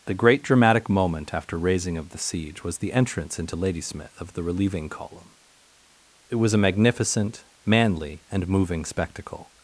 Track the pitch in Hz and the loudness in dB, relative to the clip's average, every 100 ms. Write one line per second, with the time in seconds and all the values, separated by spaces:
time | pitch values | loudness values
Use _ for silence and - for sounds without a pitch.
0 | - 95 117 139 - 131 113 113 - 98 | -6 4 4 4 4 6 6 4 2 2
1 | 92 80 76 85 - 85 90 92 87 82 | 2 -2 -6 -8 -6 -2 0 0 -2 -6
2 | 73 - - 87 76 - 87 - 101 123 | -8 -10 -8 -6 -8 -10 -10 -6 -2 0
3 | 123 - 78 - - 82 95 82 - 80 | 0 -2 -6 -8 -6 -2 -2 -2 -8 -10
4 | 73 - 90 - 85 90 98 92 76 - | -14 -14 -12 -6 -4 0 0 -2 -8 -12
5 | 85 - - _ _ _ _ _ _ _ | -14 -16 -20 _ _ _ _ _ _ _
6 | _ _ _ 120 110 107 98 92 117 - | _ _ _ 0 4 4 4 4 2 4
7 | - 117 104 - - _ - 113 113 85 | -2 0 -4 -8 -20 _ 2 4 4 0
8 | 76 76 _ 98 90 95 90 85 80 - | -6 -12 _ -4 0 2 2 -2 -4 -4
9 | 82 - - - - _ | -6 -6 -14 -14 -16 _